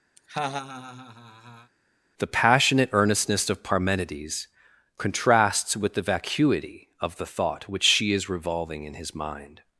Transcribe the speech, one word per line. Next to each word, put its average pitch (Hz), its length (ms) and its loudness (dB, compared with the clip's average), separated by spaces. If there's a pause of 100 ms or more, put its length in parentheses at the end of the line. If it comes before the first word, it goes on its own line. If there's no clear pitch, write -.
(2250)
The - 80 -2
passionate 131 680 4
earnestness 104 580 2
of 95 120 -4
Parmenides 90 840 -2 (500)
contrasts 107 800 2
with 104 180 -2
the 104 80 -2
vacuity 92 840 -2 (120)
of 85 160 -6
the 85 100 -6
thought 78 420 -4
which 95 160 -4
she - 280 2
is 98 160 0
revolving 82 560 -4
in 73 100 -12
his 80 200 -12
mind. 76 460 -8 (200)